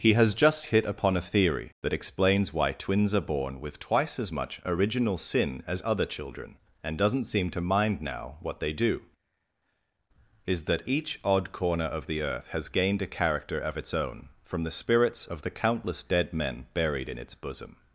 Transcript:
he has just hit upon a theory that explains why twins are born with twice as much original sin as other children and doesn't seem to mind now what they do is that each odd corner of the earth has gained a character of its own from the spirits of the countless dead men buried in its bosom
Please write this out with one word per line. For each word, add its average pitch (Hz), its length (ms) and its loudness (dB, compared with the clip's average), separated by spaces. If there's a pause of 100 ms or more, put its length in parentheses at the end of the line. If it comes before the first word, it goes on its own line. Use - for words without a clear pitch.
he 110 120 8
has 113 200 6
just - 360 4
hit 110 160 6
upon 98 300 2
a 87 60 2
theory 78 520 2 (100)
that 73 100 -2
explains 95 580 2
why 73 200 2
twins 101 420 2
are 92 140 0
born 67 340 -2
with 73 160 -8
twice 143 400 -2
as 107 160 -4
much 69 340 -6
original 104 520 0
sin 82 500 0
as 90 180 -4
other 98 200 0
children 65 500 -10 (300)
and 80 120 -4
doesn't 107 280 2
seem 92 240 2
to 87 200 -4
mind 101 320 2
now 65 400 -8
what 80 200 -6
they 76 100 0
do 98 300 0 (1500)
is 87 160 0
that 82 240 0
each 147 380 -4
odd 98 260 2
corner 85 360 0
of 73 200 -4
the 78 160 -2
earth 65 300 -4
has 80 160 -4
gained 98 320 2
a 92 120 -6
character 78 460 -2
of 76 180 -4
its 73 160 -2
own 69 360 -4 (160)
from 85 180 -4
the - 160 0
spirits 120 480 2
of 85 160 -6
the 92 100 -4
countless 110 520 -2
dead 87 320 0
men 65 400 -4
buried 73 340 0
in 64 100 -8
its 64 160 -12
bosom 60 440 -8 (180)